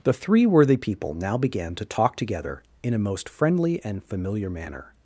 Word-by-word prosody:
The 130 - +4
three 225 - +4
worthy 150 - +7
people 105 - -5
now 95 +8 -3
began 90 -11 -3
to - - -7
talk - - +1
together - - -6 0.2
in 120 -1 -2
a - - -1
most 100 -2 -3
friendly 170 +2 +1
and 100 -3 -7
familiar 100 0 -5
manner. 80 -6 -11
110 Hz, 190 wpm, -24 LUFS, 95-145 Hz, 0.2 s, worthy